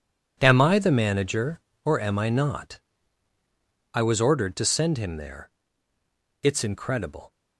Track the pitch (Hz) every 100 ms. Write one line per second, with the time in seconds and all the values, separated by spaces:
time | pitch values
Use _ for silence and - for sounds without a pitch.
0 | _ _ _ _ 135 127 147 202 196 131
1 | 107 101 95 107 127 165 _ _ 147 151
2 | 104 101 110 120 143 - - - _ _
3 | _ _ _ _ _ _ _ _ _ 120
4 | 113 107 117 151 95 - 113 - 165 135
5 | 98 80 71 71 - _ _ _ _ _
6 | _ _ _ _ 143 - 113 95 - 127
7 | 82 - - _ _